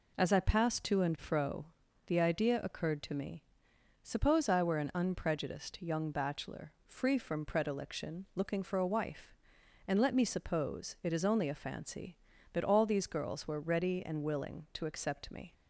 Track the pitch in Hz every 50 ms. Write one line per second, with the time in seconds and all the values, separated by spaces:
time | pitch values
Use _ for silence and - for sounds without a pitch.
0 | _ _ _ - 185 170 202 185 - - - 220 226 240 - - - - 208 190
1 | 185 170 160 - - - 160 151 143 139 - - 147 - _ _ _ _ _ _
2 | _ - 175 170 170 170 170 - 220 233 240 - - 190 - - - 160 156 147
3 | - - 147 143 139 - 165 165 _ _ _ _ _ _ _ _ _ _ _ _
4 | _ - - 220 - 277 311 330 294 - 185 180 175 170 160 151 147 143 - 180
5 | 175 185 180 - - 165 151 147 - - - 151 - - - - - 165 156 156
6 | 160 156 147 156 139 139 143 - - - - - - 151 _ _ _ _ - -
7 | - 262 277 247 - - 160 151 151 - - 165 151 151 139 139 139 - - -
8 | - 151 160 180 190 _ _ 180 190 - 208 196 190 - - 190 185 180 202 226
9 | 190 - - - - - - _ _ - - - _ - - - - - 190 202
10 | 240 269 - 254 233 - - - _ - 180 160 143 - - 82 - - - _
11 | - 175 160 165 165 202 220 226 175 139 147 - - 135 - - - - - -
12 | - 190 170 _ _ _ _ - - - - 170 - - 202 214 220 208 214 196
13 | 185 - - 156 135 - 92 147 - - 151 151 147 160 170 170 180 180 180 180
14 | - - 156 151 147 151 151 139 - - - 143 151 _ _ - 165 156 - -
15 | - 147 143 - - - - - 190 175 _ _ _